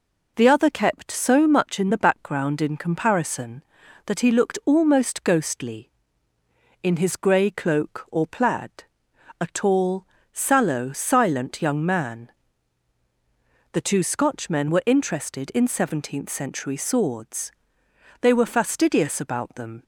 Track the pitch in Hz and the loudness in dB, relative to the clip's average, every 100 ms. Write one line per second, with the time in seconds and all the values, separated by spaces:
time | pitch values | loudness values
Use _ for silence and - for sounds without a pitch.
0 | _ _ _ - 240 285 311 - 208 - | _ _ _ 4 6 6 4 2 -2 -2
1 | - - - 269 311 285 - - 190 - | -12 -4 2 4 6 4 0 -2 -2 2
2 | 175 - - 143 139 147 151 151 170 170 | 0 0 -6 -4 -2 -2 -4 -4 -4 -2
3 | - - 156 - 117 120 _ _ - - | 0 0 -2 -8 -10 -14 _ _ -20 -18
4 | - 202 247 233 - - - 302 320 277 | -8 0 2 2 0 -2 2 4 4 4
5 | 247 - - 165 151 - 120 110 - _ | 2 -4 0 0 0 -8 -8 -10 -16 _
6 | _ _ _ _ _ _ _ _ 185 165 | _ _ _ _ _ _ _ _ -2 0
7 | 180 - 196 190 202 - 180 151 151 - | 0 0 2 4 2 0 0 0 -2 -10
8 | - 165 160 - 240 127 117 - _ _ | -6 -2 -2 0 0 0 -10 -20 _ _
9 | _ _ - - 165 - 202 190 185 190 | _ _ -20 -8 -8 -2 0 2 0 -4
10 | _ _ _ - - 269 208 127 127 135 | _ _ _ -8 2 2 2 -2 -4 -8
11 | - 254 214 131 131 - 156 147 165 185 | 0 2 2 0 -4 -4 -2 0 0 -2
12 | 127 113 120 _ _ _ _ _ _ _ | -2 -8 -18 _ _ _ _ _ _ _
13 | _ _ _ _ _ _ _ 170 - 196 | _ _ _ _ _ _ _ -6 0 0
14 | 170 - 285 - - 156 147 175 233 277 | 0 0 -2 -2 -4 -2 0 0 2 2
15 | - 151 - - 131 240 247 - 175 151 | 0 -6 -8 -10 -4 0 0 0 -2 -4
16 | - 143 - - 139 - - 135 - 254 | -6 -8 -8 -8 -8 -8 -8 -6 -2 0
17 | 175 113 110 - - _ _ _ _ _ | 0 -4 -10 -12 -12 _ _ _ _ _
18 | - _ 247 240 226 240 214 - 320 262 | -20 _ 2 4 2 0 -2 0 2 4
19 | 147 - 139 120 117 - 117 113 | 2 -2 -4 -4 -6 -10 -12 -12